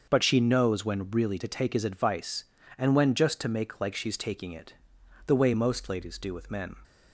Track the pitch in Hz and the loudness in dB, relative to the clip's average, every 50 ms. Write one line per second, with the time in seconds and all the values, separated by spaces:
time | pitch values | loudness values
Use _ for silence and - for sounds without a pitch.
0 | _ _ - 131 - - 139 127 120 117 127 127 123 117 107 98 101 107 101 98 | _ _ 2 2 4 4 4 4 6 6 4 4 4 2 2 0 -2 -4 -4 -4
1 | 95 95 107 113 117 104 98 87 - 101 - - 131 123 - 117 107 107 95 - | -4 -2 0 0 0 0 -2 -4 -6 -8 -4 -4 -4 -2 0 -2 -2 -2 -2 0
2 | - 110 98 82 - - - - - _ _ _ - - - - 127 135 135 143 | 0 0 0 -2 -6 -10 -12 -12 -12 _ _ _ -20 -20 -8 -2 2 2 4 4
3 | 147 139 120 120 156 147 - - - 120 113 110 110 - - - 101 101 95 - | 4 4 4 4 2 2 2 -4 -4 -4 -2 -2 -4 -6 -6 -6 -6 -4 -4 -6
4 | - 110 101 - - 113 98 - 95 87 85 80 - - - _ - - - - | -6 -6 -6 -6 -6 -6 -6 -6 -8 -12 -12 -14 -16 -18 -20 _ -20 -20 -20 -20
5 | - - - - - - 147 127 135 127 117 110 113 123 120 - - - 95 92 | -20 -20 -20 -16 0 0 2 4 4 4 4 2 2 0 0 -2 -6 -6 -6 -6
6 | 85 85 - - - 98 90 85 - - 104 101 90 90 - - - _ _ _ | -6 -10 -12 -8 -8 -8 -8 -8 -10 -8 -8 -8 -8 -8 -12 -16 -20 _ _ _
7 | _ _ | _ _